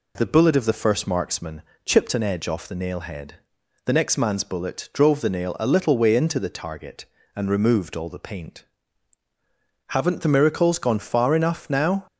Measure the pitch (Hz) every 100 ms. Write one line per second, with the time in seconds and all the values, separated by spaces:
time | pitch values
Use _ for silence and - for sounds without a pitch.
0 | _ - 113 156 170 143 113 - 110 101
1 | - 90 78 - 82 78 - _ - 220
2 | - 120 107 90 - 82 - 90 92 90
3 | 87 76 71 - _ _ _ _ - 139
4 | 160 - 113 101 - 90 87 - - -
5 | 151 139 110 92 90 - 113 180 170 120
6 | 113 113 160 123 92 - 85 78 73 -
7 | - _ _ - 98 101 110 117 82 -
8 | 82 82 - 98 80 - _ _ _ _
9 | _ _ _ _ _ _ _ _ - 131
10 | 147 - 156 139 151 151 170 170 123 110
11 | - 120 123 160 165 165 - 139 156 196
12 | -